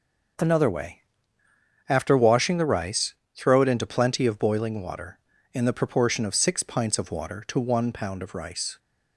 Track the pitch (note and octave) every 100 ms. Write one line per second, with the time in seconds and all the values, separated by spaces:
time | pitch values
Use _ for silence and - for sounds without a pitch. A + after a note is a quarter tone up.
0 | _ _ _ - E3 D#3+ C3+ E2 E2 -
1 | _ _ _ _ _ _ _ _ - C3
2 | - C#3 A2+ A#2+ - F3 D#3 F#2+ E2+ A2
3 | - _ _ - - C3 C3 A#2+ A2+ -
4 | B2 - B2 G#2 A2 G#2+ A2+ G#2+ F2+ D#2
5 | F2+ - _ _ _ B2+ A#2+ - - -
6 | A#2+ - G#2+ - - F3+ - - A2+ -
7 | F2+ E2+ D#2+ F#2+ - C#3 B2 A#2 A#2+ A2+
8 | G2+ F#2+ F#2 F#2 E2 F2 - - _ _
9 | _